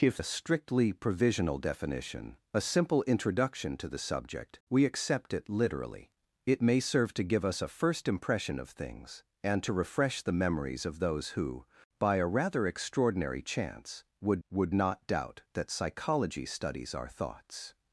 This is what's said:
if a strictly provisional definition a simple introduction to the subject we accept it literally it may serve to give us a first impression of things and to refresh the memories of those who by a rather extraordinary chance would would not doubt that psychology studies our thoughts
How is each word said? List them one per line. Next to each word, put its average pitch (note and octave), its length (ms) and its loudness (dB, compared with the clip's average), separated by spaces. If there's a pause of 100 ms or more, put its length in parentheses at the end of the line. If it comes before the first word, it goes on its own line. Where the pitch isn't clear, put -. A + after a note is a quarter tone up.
if C3 180 4
a - 140 -6
strictly B2+ 640 0
provisional F#2 640 2
definition C2 760 -4 (160)
a G#2+ 80 2
simple D#3+ 440 2
introduction A2 720 0
to E2 100 -8
the C#2+ 100 -8
subject B1+ 720 -6
we C3+ 160 6
accept - 480 -2
it - 160 -4
literally C2 640 -2 (340)
it C3 140 2
may A#2+ 200 6
serve A#2+ 340 2
to G#2+ 100 0
give F#2 180 2
us F#2+ 200 0
a - 60 -4
first - 380 -2
impression G2 540 0
of B1+ 80 -12
things - 560 -12 (180)
and G2+ 220 2
to B2 80 -2
refresh A2+ 500 0
the F#2 120 0
memories D#2 500 0
of E2 160 -6
those D#2+ 300 -2
who B1+ 340 -4 (340)
by G2+ 200 4
a F2+ 80 4
rather B2+ 400 0
extraordinary F2+ 760 0
chance - 640 -8 (160)
would G2 300 2
would F#2 260 2
not F#2+ 320 2
doubt D2+ 360 -2 (120)
that E2+ 160 -4
psychology E2+ 760 -2
studies C2 500 -8
our B1 120 -6
thoughts - 680 -10 (160)